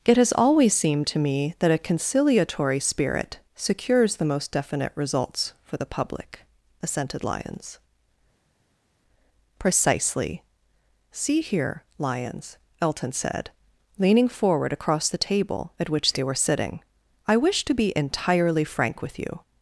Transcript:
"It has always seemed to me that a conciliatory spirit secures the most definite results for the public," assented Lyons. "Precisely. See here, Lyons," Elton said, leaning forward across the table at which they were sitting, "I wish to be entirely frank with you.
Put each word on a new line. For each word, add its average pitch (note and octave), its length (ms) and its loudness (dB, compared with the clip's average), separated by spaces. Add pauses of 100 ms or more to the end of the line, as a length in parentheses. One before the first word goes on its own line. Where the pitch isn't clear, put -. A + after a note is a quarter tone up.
"It A#3+ 140 6
has B3 160 4
always C4+ 400 6
seemed D3 340 0
to - 120 -2
me C#3+ 400 0
that E3+ 120 4
a D#3+ 60 4
conciliatory E3 1000 0
spirit - 580 -4 (180)
secures A#3 600 2
the E3 100 -2
most C#3+ 260 -2
definite C#3+ 440 -4
results - 580 -4 (100)
for - 140 -10
the C3+ 80 -6
public," - 540 -8 (420)
assented - 420 -6
Lyons. - 540 -8 (1800)
"Precisely. - 840 0 (720)
See D4+ 260 -2
here, D#3+ 440 -4 (140)
Lyons," B2 600 -6 (240)
Elton D3+ 320 -2
said, - 380 -6 (460)
leaning G#3+ 300 6
forward C#3+ 460 0
across D#3 340 -2
the - 140 -4
table - 600 -4
at E3 120 -4
which D3+ 220 0
they C3+ 100 -4
were C3 120 -2
sitting, - 480 -2 (440)
"I G#3+ 100 4
wish E4 280 2
to D4 100 0
be A3 200 0
entirely E3 680 2
frank - 380 -4
with - 160 -10
you. - 240 -8 (180)